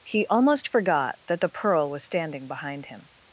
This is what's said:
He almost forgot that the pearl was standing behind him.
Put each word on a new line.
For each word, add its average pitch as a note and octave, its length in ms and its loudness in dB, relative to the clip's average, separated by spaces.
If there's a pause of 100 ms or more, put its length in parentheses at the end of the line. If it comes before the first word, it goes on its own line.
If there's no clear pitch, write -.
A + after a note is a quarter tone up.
He G#3+ 240 0
almost C4+ 400 4
forgot E3 500 2 (100)
that E3+ 140 0
the F3 80 2
pearl E3 400 2
was C#3+ 140 -6
standing D3+ 460 -4
behind C#3+ 380 -10
him. A2 240 -18 (240)